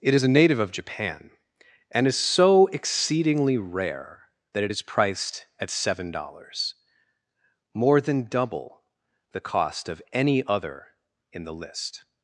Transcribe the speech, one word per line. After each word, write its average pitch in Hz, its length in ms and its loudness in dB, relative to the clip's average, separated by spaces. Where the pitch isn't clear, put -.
It 139 140 2
is 135 100 4
a 131 60 4
native 147 300 6
of 98 120 -2
Japan, - 580 -8
and 123 160 2
is 127 100 0
so 190 500 6
exceedingly 151 920 0
rare 87 720 -6
that 104 100 0
it 104 80 -4
is 101 140 -6
priced - 640 -2
at - 140 -8
seven 92 400 -4
dollars, 78 640 -10
more 135 280 4
than 139 260 -2
double 110 540 -6
the 95 80 -10
cost - 480 -4
of 82 140 -10
any 135 360 2
other 82 420 -4
in 85 140 -12
the 80 100 -10
list. - 500 -14